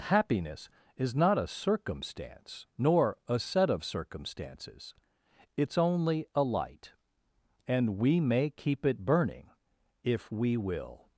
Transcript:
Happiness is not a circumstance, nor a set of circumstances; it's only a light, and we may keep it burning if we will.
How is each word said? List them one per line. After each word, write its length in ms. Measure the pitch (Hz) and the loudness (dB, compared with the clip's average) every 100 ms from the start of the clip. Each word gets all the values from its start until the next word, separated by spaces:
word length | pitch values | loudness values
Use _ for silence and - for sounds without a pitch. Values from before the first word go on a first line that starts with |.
Happiness 640 | - 208 - 104 78 76 - _ _ | 2 2 2 -2 -2 -10 -16 _ _
is 180 | - 131 | -6 -2
not 240 | 127 175 190 | 2 4 2
a 100 | 85 | -2
circumstance, 1200 | - - 214 - 73 - - 76 - - - - - | -4 -2 -2 -2 -8 -8 -12 -14 -14 -20 -20 -18 0
nor 400 | 135 175 117 - - | 4 4 4 0 -4
a 100 | 120 | -2
set 320 | - 185 185 | 0 2 2
of 140 | 90 | 0
circumstances; 1080 | - 92 76 78 71 - 71 64 - - - - _ _ _ _ _ - | -2 -6 -6 -10 -12 -10 -12 -12 -18 -18 -20 -20 _ _ _ _ _ -4
it's 200 | 143 - | -2 2
only 480 | 170 175 160 160 - | 2 2 0 -2 -2
a 100 | 143 | 0
light, 500 | 135 104 67 - - _ _ _ _ _ _ _ - | 0 0 -4 -10 -20 _ _ _ _ _ _ _ -2
and 300 | 127 117 98 | 0 2 2
we 240 | 123 170 | 2 4
may 280 | 143 120 147 | 4 2 0
keep 360 | - 143 139 | -2 -2 0
it 200 | 143 127 | 0 -2
burning 440 | 95 160 127 62 - _ _ _ _ _ | 2 2 2 -4 -20 _ _ _ _ _
if 260 | 120 113 - | -2 -2 -2
we 240 | 107 120 | -2 0
will. 500 | 120 95 87 62 - _ | 0 0 -4 -6 -14 _